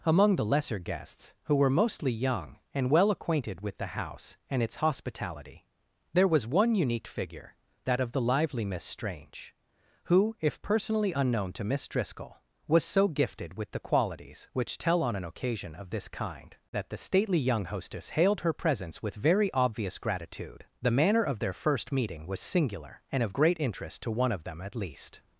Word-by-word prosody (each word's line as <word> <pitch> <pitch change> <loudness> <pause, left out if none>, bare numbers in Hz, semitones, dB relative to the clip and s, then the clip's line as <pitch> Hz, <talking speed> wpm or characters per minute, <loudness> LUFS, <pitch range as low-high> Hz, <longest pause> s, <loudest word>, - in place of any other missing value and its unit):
Among 195 +5 +6
the 165 - 0
lesser 130 -3 +1
guests, 90 - -8
who 145 - +2
were 140 -1 +5
mostly 155 - +2
young 125 +2 -2 0.2
and 130 -2 0
well 180 +8 +6
acquainted 140 - -2
with 105 -1 -6
the - - -6
house - - -6
and 130 -3 +1
its 115 - -3
hospitality, 155 -2 -3 0.5
there 185 +2 +6
was 155 - +3
one 210 - +4
unique 125 - +1
figure, - - -8 0.3
that 125 0 +2
of 125 -2 -1
the 135 - 0
lively 125 -1 +1
Miss 95 -3 -3
Strange, 75 -9 -7 0.5
who, 200 +5 +4
if 150 -2 0
personally 215 -2 +1
unknown 120 - 0
to 105 0 -5
Miss 135 +5 0
Driscoll, - - -4 0.3
was 165 +1 +6
so 195 0 +4
gifted 145 -6 -2
with - - -6
the - - -7
qualities - - -1
which 125 -2 -1
tell 170 0 +2
on 120 -4 0
an 95 - -5
occasion 90 0 -5
of 90 +1 -12
this - - -3
kind, - - -8
that - - -5
the - - -6
stately 190 -3 +3
young 125 -6 +1
hostess - - -5
hailed 190 +5 +3
her 165 -2 +2
presence 115 - -2
with 105 -2 -4
very 185 - +3
obvious 115 -7 0
gratitude. 90 -7 -6
The 125 - +2
manner 200 - +5
of 135 - -2
their 95 - -1
first 140 - 0
meeting 95 - -2
was 95 -1 -2
singular, 105 - +1
and 130 -3 +1
of 100 -4 -4
great 160 - +4
interest 115 - -3
to 120 - -3
one 125 +2 +1
of 90 -7 -5
them 80 0 -9
at 100 +5 -9
least. 95 -11 -4
130 Hz, 185 wpm, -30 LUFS, 105-165 Hz, 0.5 s, Among